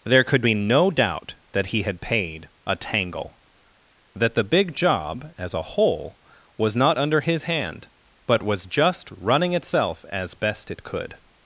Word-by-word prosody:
There 130 +2 +7
could 135 0 +2
be 120 -2 +5
no 115 - +4
doubt 180 - 0 0.2
that 100 -1 -1
he 105 +1 -1
had 95 -4 -5
paid 80 -9 -2 0.2
a - - 0
tangle; 95 -5 -3 0.8
that 115 0 +1
the 115 - +3
big 170 - +2
job 155 -2 0
as 90 - -8
a - - -2
whole - - 0 0.4
was 110 0 0
not 130 +2 +4
under 150 +2 +2
his 165 0 0
hand, 165 -3 -3 0.4
but - - +3
was 100 -3 -2
just 170 - +1
running 180 0 +1
itself 175 - -1
as - - -5
best - - -3
it - - -11
could. - - -8
120 Hz, 170 wpm, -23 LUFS, 105-165 Hz, 0.8 s, There